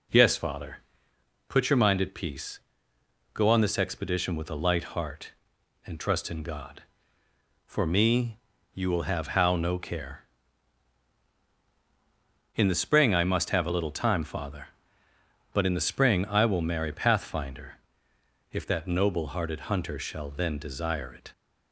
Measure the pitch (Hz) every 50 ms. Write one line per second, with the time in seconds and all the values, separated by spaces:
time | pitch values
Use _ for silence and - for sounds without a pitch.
0 | _ _ - 120 123 104 - - - 78 71 71 71 71 - - _ _ _ _
1 | _ _ _ _ _ _ _ _ _ _ - 131 123 - 143 127 110 104 98 92
2 | 95 - - - 98 80 69 69 - - - - _ _ _ _ _ _ _ _
3 | _ _ _ _ _ _ _ - 107 104 117 113 110 101 - - 95 - - -
4 | 98 87 92 90 - - 85 78 78 - 80 73 80 90 87 87 - - - 90
5 | 82 73 71 - - - _ _ _ _ _ _ _ _ _ _ _ - 85 78
6 | - 104 92 - - - 85 80 78 82 78 73 69 76 - - - _ _ _
7 | _ _ _ _ _ _ _ _ _ _ _ _ _ _ - 117 90 82 87 98
8 | 110 113 117 123 123 117 107 _ _ _ _ _ _ _ _ 95 92 92 87 85
9 | 80 95 92 82 78 - - 98 90 90 90 85 82 87 90 87 - - 87 78
10 | 67 67 69 - _ _ _ _ _ _ _ _ _ _ _ _ _ _ _ _
11 | _ _ _ _ _ _ _ _ _ _ _ _ _ _ _ _ _ _ _ _
12 | _ _ _ _ _ _ _ _ _ _ _ - 107 95 90 - - - 151 151
13 | 147 117 95 87 85 90 92 85 - - - 92 80 82 87 87 82 76 73 -
14 | - 117 101 85 78 - - 71 71 71 71 73 - - _ _ _ _ _ _
15 | _ _ _ _ _ _ _ _ _ _ _ 101 92 95 90 85 - - - -
16 | 135 127 104 90 95 - 101 104 113 113 98 87 82 82 85 80 80 78 76 -
17 | - 120 113 104 - - - 80 69 67 65 67 69 67 - _ _ _ _ _
18 | _ _ _ _ _ _ _ _ _ _ - - - - 95 82 78 92 87 90
19 | 98 104 87 87 78 73 - 92 82 80 80 76 - - 101 95 85 - 73 71
20 | - - - 80 76 73 71 76 87 82 76 71 71 73 65 71 82 82 82 76
21 | 64 64 - - _ - - _ _ _ _ _ _ _